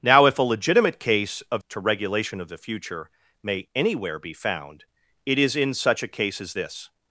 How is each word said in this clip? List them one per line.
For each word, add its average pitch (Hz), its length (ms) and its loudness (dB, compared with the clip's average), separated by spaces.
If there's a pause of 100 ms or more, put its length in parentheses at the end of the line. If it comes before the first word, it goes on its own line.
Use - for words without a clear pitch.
Now 135 220 8
if 135 140 4
a 135 40 4
legitimate 151 560 2
case 104 520 -2
of 110 180 -4
to 107 100 -10
regulation 104 600 -2
of 82 100 -12
the 85 80 -12
future 90 520 -10 (320)
may 98 320 -4
anywhere 120 460 -2
be 80 140 -12
found, 78 500 -6 (420)
it 135 140 0
is 135 160 2
in 135 180 0
such 123 300 0
a 110 40 -8
case 101 320 -6
as 92 140 -10
this. - 400 -10 (200)